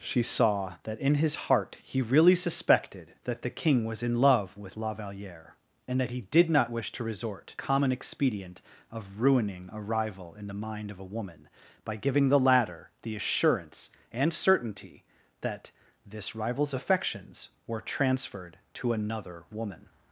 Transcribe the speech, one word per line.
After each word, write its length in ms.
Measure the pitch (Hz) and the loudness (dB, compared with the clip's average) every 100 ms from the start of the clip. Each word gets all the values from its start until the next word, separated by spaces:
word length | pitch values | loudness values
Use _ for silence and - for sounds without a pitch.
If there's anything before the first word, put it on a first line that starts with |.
She 200 | - 123 | 0 0
saw 500 | 117 - 113 101 95 90 | 2 4 4 2 -4 -8
that 180 | - 110 | -8 -2
in 160 | 135 | 2
his 200 | 147 156 - | 2 2 -2
heart 320 | - 120 95 - | 2 2 2 -14
he 180 | - 135 | -4 -4
really 320 | 113 139 170 | 4 6 6
suspected 800 | 175 - - - 123 - 95 82 - | 6 2 -2 4 4 4 -14 -16 -10
that 180 | - 120 | -6 -4
the 80 | 123 | -6
king 340 | - 160 131 | -2 2 2
was 160 | 110 110 | 2 -2
in 180 | 120 120 | -2 4
love 380 | 135 120 95 101 | 6 4 0 -10
with 180 | 98 | -12
La 200 | 110 110 | -6 -6
Valliere, 580 | 107 104 101 101 85 82 - _ _ - | -6 -8 -8 -10 -12 -18 -20 _ _ -4
and 140 | 127 | -2
that 80 | 123 | -2
he 120 | 123 | -4
did 280 | 101 160 165 | 2 4 6
not 220 | 151 120 | 4 2
wish 200 | 117 110 | -2 -6
to 100 | - | -6
resort 520 | 113 104 113 95 - - | -6 -4 -4 -6 -12 -12
common 340 | - 139 139 | -2 0 2
expedient 720 | 127 - - 139 104 92 87 _ - _ | 0 -4 0 0 0 -8 -14 _ -20 _
of 320 | 113 98 98 | -12 -10 0
ruining 480 | 131 131 107 90 92 | 4 4 2 -6 -10
a 80 | 107 | -10
rival 540 | 104 110 110 95 87 107 | -4 -2 -2 -6 -14 -10
in 80 | 104 | -8
the 80 | |
mind 360 | 101 110 107 104 | -6 -6 -6 -8
of 100 | 95 | -10
a 100 | 95 | -8
woman, 380 | 107 98 78 76 _ - _ - | -6 -8 -12 -20 _ -20 _ -8
by 100 | 107 | -2
giving 320 | 139 131 139 | 0 2 4
the 100 | 139 | 6
latter 520 | 131 127 101 82 82 _ | 6 6 4 -6 -16 _
the 160 | 113 107 | -8 -6
assurance 720 | - - 160 107 80 - - _ _ | -4 2 2 2 -4 -12 -12 _ _
and 220 | 120 151 | -2 -2
certainty 680 | 165 - 190 117 101 98 69 _ _ _ _ | 2 2 2 0 -8 -14 -20 _ _ _ _
that 300 | 120 104 - _ _ _ | -6 -6 -14 _ _ _
this 300 | 98 107 - | -12 -10 -8
rival's 400 | 113 110 123 143 | -4 -4 -2 -2
affections 720 | 131 - 185 - 104 90 - - _ - | -2 0 0 0 -6 -12 -16 -18 _ -6
were 140 | 113 | -6
transferred 800 | - - 135 131 - 98 87 - _ | -6 0 2 0 -2 -10 -12 -18 _
to 180 | - 123 | -4 -2
another 520 | 110 107 110 95 85 82 | 0 -2 -4 -8 -14 -12
woman. 380 | 104 110 82 - _ _ | -8 -6 -8 -18 _ _